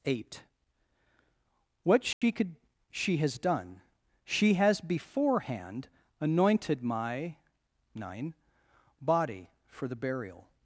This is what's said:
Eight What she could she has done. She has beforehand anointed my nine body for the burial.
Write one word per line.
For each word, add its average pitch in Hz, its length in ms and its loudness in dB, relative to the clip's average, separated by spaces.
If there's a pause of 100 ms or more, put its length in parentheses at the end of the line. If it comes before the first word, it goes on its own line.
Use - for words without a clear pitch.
Eight - 380 -6 (1400)
What 220 200 6
she - 280 0
could 180 240 -2 (340)
she - 280 0
has 147 200 0
done. 95 440 -4 (440)
She 208 300 4
has 202 260 4
beforehand 147 1080 -2 (300)
anointed 160 640 2
my 120 540 -4 (560)
nine 110 400 -10 (680)
body 139 520 0 (160)
for - 200 -8
the 123 80 -4
burial. 117 560 -6 (140)